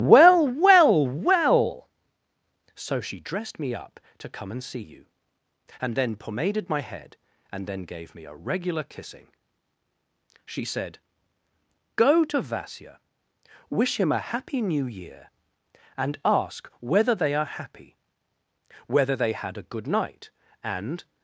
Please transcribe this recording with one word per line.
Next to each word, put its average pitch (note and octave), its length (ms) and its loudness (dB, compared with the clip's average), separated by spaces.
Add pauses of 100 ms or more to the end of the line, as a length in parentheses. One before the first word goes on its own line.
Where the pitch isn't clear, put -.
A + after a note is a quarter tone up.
Well, D4+ 440 10
well, C#4 580 6
well!"" D#3+ 840 0 (840)
So - 260 -6
she - 180 -10
dressed F#3 400 -10
me C3 160 -4
up - 240 -14 (180)
to - 120 -14
come G2 220 -10
and B2 120 -8
see B2 180 -10
you, D2+ 280 -16 (760)
and A#2+ 120 -2
then A#2 220 -2
pomaded E3+ 540 -6
my D3+ 100 -2
head G2 380 -12 (340)
and G2 160 -8
then G2 160 -6
gave E2+ 320 -12
me E2 80 -16
a D2+ 100 -16
regular D#3 500 -6
kissing. - 500 -16 (1120)
She - 180 -8
said:' F#2+ 360 -8 (1000)
Go D4+ 260 4
to D4+ 160 -2
Vasya, A2+ 600 -8 (720)
wish G#3+ 300 -2
him D#3+ 140 2
a G#2+ 120 -2
happy B3+ 360 -6
New D3+ 240 -2
Year, E2 460 -12 (680)
and C#3 260 -4
ask C3 460 0 (100)
whether G#3 340 2
they D3 220 0
are D3+ 240 -4
happy, - 380 -18 (880)
whether C3 300 2
they A2+ 160 0
had F#2+ 240 -8
a F#2+ 100 -12
good A2 180 -8
night, D3 440 -4 (340)
and A2 400 -6 (200)